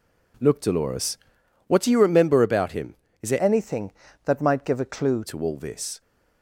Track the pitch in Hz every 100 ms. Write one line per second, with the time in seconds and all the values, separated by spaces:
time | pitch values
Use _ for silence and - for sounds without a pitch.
0 | _ _ _ _ 135 143 110 87 71 65
1 | - - _ _ _ _ _ 185 247 240
2 | 196 170 165 139 113 107 87 90 64 -
3 | _ _ 107 131 196 220 - 123 98 _
4 | - _ - 135 147 139 - 127 127 -
5 | 139 120 107 80 80 73 73 - - -
6 | _ _ _ _